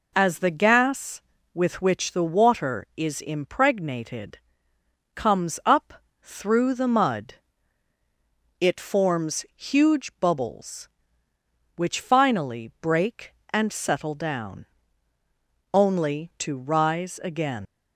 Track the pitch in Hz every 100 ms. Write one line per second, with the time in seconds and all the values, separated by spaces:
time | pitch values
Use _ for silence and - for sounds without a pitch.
0 | _ 190 196 160 185 151 208 240 262 269
1 | - - _ _ _ 165 175 - 185 180
2 | - 180 165 175 233 233 139 113 - -
3 | 156 139 - 151 143 - 269 226 160 123
4 | 113 120 101 - _ _ _ _ _ _
5 | _ - 220 190 170 - - 294 _ -
6 | _ _ - - 196 226 254 247 254 226
7 | 165 107 113 - _ _ _ _ _ _
8 | _ _ _ _ _ _ 180 - - 202
9 | 190 170 160 - - _ - 277 311 302
10 | - _ 180 151 113 55 - - - _
11 | _ _ _ _ _ _ _ - 170 -
12 | - 254 269 214 139 117 113 _ 165 160
13 | 208 - - _ _ 208 214 - - 147
14 | 156 147 160 131 104 92 - _ _ _
15 | _ _ _ _ _ _ _ 196 202 185
16 | 151 147 165 _ - 135 131 156 156 165
17 | 180 - 180 156 151 117 98 _ _